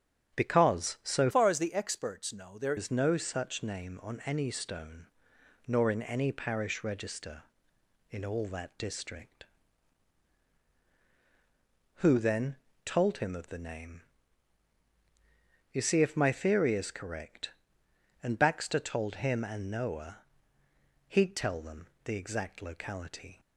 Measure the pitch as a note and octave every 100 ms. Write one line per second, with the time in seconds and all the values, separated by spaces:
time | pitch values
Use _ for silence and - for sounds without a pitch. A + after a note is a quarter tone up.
0 | _ _ _ - A#2 E3+ D#3+ F2 - -
1 | - - C3 B3+ G#3+ D#3 E3 F#3 G#3 -
2 | A#2+ F#2+ - G#2 F#2 G#2 C3+ C#3+ F#2 B2
3 | C#3+ E3+ - C3 B2+ - A2 F#2+ F2+ F#2
4 | G2+ A#2 - D3 C3+ - - E2+ D#2 E2
5 | E2+ _ _ _ - _ - A#2+ A#2 G#2+
6 | A2+ A#2+ C#3 - - A2+ G#2 - A2 G2+
7 | - - D#2+ D2 - _ _ _ _ _
8 | _ A2 G2+ A2+ G#2 F#2 F2 _ G#2 -
9 | - E2 - _ - _ _ _ _ _
10 | _ _ _ _ _ _ _ _ _ _
11 | _ _ _ _ _ _ _ _ _ -
12 | F3 B2 A2 G#2+ C3 C#3 _ _ - E3+
13 | G3 G3 G2 F2+ - F2 E2+ D#2+ E2 E2
14 | _ _ _ _ _ _ _ _ _ _
15 | _ _ _ _ _ _ _ C3+ - E3
16 | D3+ - C#3 C3 F#3 G#3 D3 G#2 - -
17 | F#2+ D#2+ D#2 - - _ _ _ _ _
18 | _ _ B2+ A2 D3+ - - D3 - A#2
19 | G#2+ - C3+ A#2+ G#2+ G#2+ G2 A2 B2 D#2
20 | D#2 - _ _ _ _ _ _ _ _
21 | _ G3+ F#3+ G3 A2 E2+ D#2+ D#2 E2 _
22 | - G#2 G2 A2 F#2+ - F2 E2+ - F#2+
23 | F2 - F2 - _